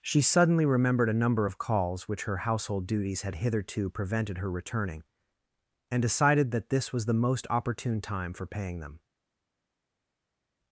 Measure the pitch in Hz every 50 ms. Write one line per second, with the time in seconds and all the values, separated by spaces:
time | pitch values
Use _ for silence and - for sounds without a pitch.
0 | - - - 147 135 - - 180 175 165 170 165 156 143 131 123 127 127 127 120
1 | 120 110 107 113 117 120 120 110 104 98 95 _ - - 113 101 90 90 90 90
2 | - - 107 - - 113 98 92 95 117 113 107 - - 104 98 92 90 110 104
3 | 98 98 95 - - 98 92 80 104 123 110 110 95 - - 110 101 92 - -
4 | 101 92 107 113 110 101 95 90 98 98 90 90 - - - 113 104 92 80 80
5 | - _ _ _ _ _ _ _ _ _ _ _ _ _ _ _ _ _ 123 123
6 | 120 113 - - 151 143 147 147 143 120 117 117 - _ 131 135 - - - 120
7 | 107 113 113 113 120 127 131 120 - - 117 120 - 123 113 - - 123 113 107
8 | - - 104 95 90 87 87 - 92 - - 101 101 92 87 85 78 71 73 76
9 | _ _ _ _ _ _ _ _ _ _ _ _ _ _ _ _ _ _ _ _
10 | _ _ _ _ _ _ _ _ _ _ _ _ _ _